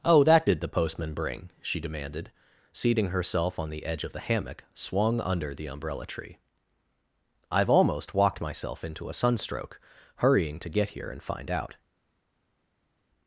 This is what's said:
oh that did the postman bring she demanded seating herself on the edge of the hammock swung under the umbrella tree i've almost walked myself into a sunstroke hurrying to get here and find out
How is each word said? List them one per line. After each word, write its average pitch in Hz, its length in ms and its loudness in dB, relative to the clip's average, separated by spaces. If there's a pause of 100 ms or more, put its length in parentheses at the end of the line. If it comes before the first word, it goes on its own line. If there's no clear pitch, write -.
oh 165 200 8
that 156 240 6
did 87 160 4
the 78 80 -4
postman 80 440 -2
bring 73 360 -6 (100)
she - 220 -6
demanded 76 500 -8 (400)
seating 113 360 2
herself 87 520 0
on 80 100 -2
the 78 140 -8
edge 80 220 -4
of - 80 -10
the - 80 -8
hammock 82 520 -4
swung 110 460 0
under 80 340 -2
the 76 140 -8
umbrella 71 380 -6
tree - 320 -12 (1160)
i've 98 160 4
almost 120 460 4
walked 98 260 4
myself 73 420 -4
into - 280 -8
a - 40 -6
sunstroke - 640 -2 (380)
hurrying 87 440 2
to 80 100 -8
get 98 220 0
here - 180 -8
and 65 120 -10
find - 300 -6
out - 240 -4 (1500)